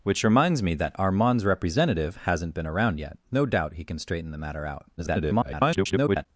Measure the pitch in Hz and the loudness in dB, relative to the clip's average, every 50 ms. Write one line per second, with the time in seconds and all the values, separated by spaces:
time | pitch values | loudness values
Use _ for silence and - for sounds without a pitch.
0 | _ 101 98 - - 110 110 127 156 180 170 135 101 87 85 73 85 76 - - | _ 0 0 2 4 6 6 6 6 4 2 2 0 0 0 0 -2 -4 -2 0
1 | 98 95 95 98 113 123 123 117 98 101 95 - - 87 80 127 165 165 101 80 | 0 2 2 2 2 2 2 2 2 2 0 2 0 -2 0 2 2 2 0 0
2 | 78 78 - - - 95 87 82 85 82 80 85 80 78 78 95 113 117 82 76 | -2 -4 -6 -4 -2 -2 -2 -2 -2 -6 -6 -6 -6 -4 -2 0 0 0 -2 -4
3 | 76 69 - - _ _ 120 135 143 123 - 95 78 76 78 80 80 - 87 78 | -8 -12 -14 -18 _ _ -2 0 0 2 0 0 -2 -2 -6 -10 -10 -8 -10 -10
4 | - - 95 85 82 80 78 76 78 76 73 76 76 76 73 - - _ _ - | -6 -6 -6 -4 -4 -8 -10 -8 -8 -8 -8 -6 -6 -8 -8 -10 -12 _ _ -8
5 | 85 78 85 - 78 76 98 110 - - 78 73 - 151 170 - 98 - - - | -4 -2 0 0 2 2 2 2 0 0 0 0 0 2 2 0 0 0 2 2
6 | - - 196 170 - _ _ | 2 2 2 0 -2 _ _